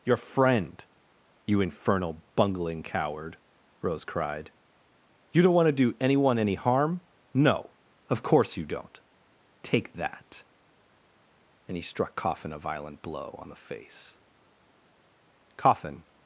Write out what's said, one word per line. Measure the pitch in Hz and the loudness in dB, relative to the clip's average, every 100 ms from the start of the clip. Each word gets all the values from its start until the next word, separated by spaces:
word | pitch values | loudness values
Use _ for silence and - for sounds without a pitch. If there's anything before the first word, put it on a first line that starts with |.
Your | - 120 | 2 0
friend, | - - 131 117 82 - - _ _ _ _ _ | 0 2 4 4 0 -12 -20 _ _ _ _ _
you | - 101 | 0 2
infernal | 90 - - 95 87 80 _ | 0 -2 0 0 0 -8 _
bungling | - 101 92 85 80 | 0 0 0 -4 -6
coward!' | 78 90 78 76 80 82 _ _ _ _ | -6 -4 -4 -6 -12 -16 _ _ _ _
Rose | 92 78 | -6 -6
cried.' | - - 76 76 78 _ _ _ _ _ _ _ _ | -6 -6 -4 -6 -12 _ _ _ _ _ _ _ _
You | 156 | 4
don't | 180 | 6
want | 175 160 | 6 4
to | 135 | 4
do | 123 - | 2 2
anyone | 131 139 139 117 | 2 4 4 2
any | 107 | 0
harm? | 92 127 131 151 175 _ _ _ | 0 2 2 0 -4 _ _ _
No, | 127 143 95 - _ _ _ _ | 4 4 2 -6 _ _ _ _
of | 117 | -4
course | - 147 113 - | 4 4 4 -4
you | |
don't. | 76 - - - _ _ _ _ _ _ | -8 -8 -10 -20 _ _ _ _ _ _
Take | - 123 - | -2 -2 -2
that!' | - 76 - _ - _ _ _ _ _ _ _ _ _ _ _ _ - | -8 -8 -8 _ -20 _ _ _ _ _ _ _ _ _ _ _ _ -10
And | 87 | -10
he | |
struck | 85 - 98 | -8 -4 -4
Coffin | - - 78 78 | -2 -6 -6 -10
a | 76 | -10
violent | 78 76 76 73 | -8 -8 -10 -12
blow | 82 76 - - | -12 -10 -10 -14
on | - | -18
the | |
face. | - - 57 - - - _ _ _ _ _ _ _ _ _ _ _ _ _ _ | -20 -14 -14 -14 -20 -20 _ _ _ _ _ _ _ _ _ _ _ _ _ _
Coffin | - 135 117 76 71 - _ | 2 2 2 -4 -14 -20 _